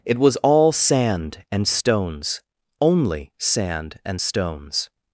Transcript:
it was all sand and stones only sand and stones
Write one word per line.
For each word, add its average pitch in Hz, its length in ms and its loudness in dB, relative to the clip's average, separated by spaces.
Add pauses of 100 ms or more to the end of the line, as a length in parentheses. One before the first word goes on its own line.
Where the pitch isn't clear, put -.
it 120 140 0
was 131 200 4
all 156 340 4
sand 101 800 0
and 101 160 0
stones 90 760 -2 (400)
only 139 560 2
sand 82 680 -4
and 92 180 -6
stones 78 720 -6 (240)